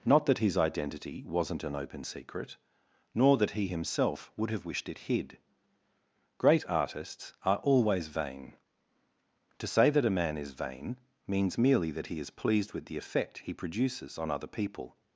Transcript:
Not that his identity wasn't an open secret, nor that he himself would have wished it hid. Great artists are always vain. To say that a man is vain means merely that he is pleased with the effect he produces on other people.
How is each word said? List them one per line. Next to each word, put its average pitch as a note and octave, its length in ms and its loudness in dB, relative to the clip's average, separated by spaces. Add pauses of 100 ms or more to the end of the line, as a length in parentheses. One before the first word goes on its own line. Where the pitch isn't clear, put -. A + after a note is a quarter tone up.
Not D3 220 6
that C3+ 140 2
his F#2+ 180 2
identity D2+ 680 -2
wasn't E2 380 -2
an D2 120 -4
open C#2 280 -8
secret, - 540 -10 (580)
nor C3+ 240 6
that G#2+ 140 2
he G2+ 160 -2
himself E2+ 720 -2
would A2 140 -2
have G2+ 140 -6
wished E2+ 240 -6
it E2 100 -10
hid. F2+ 400 -4 (1000)
Great D3+ 300 6
artists D#2 640 -2 (100)
are G2 160 2
always G#2+ 500 4
vain. C#2 460 -6 (1040)
To G#2+ 80 -8
say A#2 240 6
that C3+ 140 2
a G#2+ 60 2
man E2+ 260 0
is C#2+ 160 -6
vain C#2+ 460 -8 (280)
means G2 300 0
merely A#2 340 4
that D2+ 160 -6
he E2 120 -6
is C#2+ 100 -6
pleased G#2+ 440 -2
with D#2 140 -8
the D#2 100 -8
effect - 420 -6
he F2 160 -8
produces F#2 640 -4
on D#2+ 120 -4
other C#2+ 160 -4
people. - 500 -8 (200)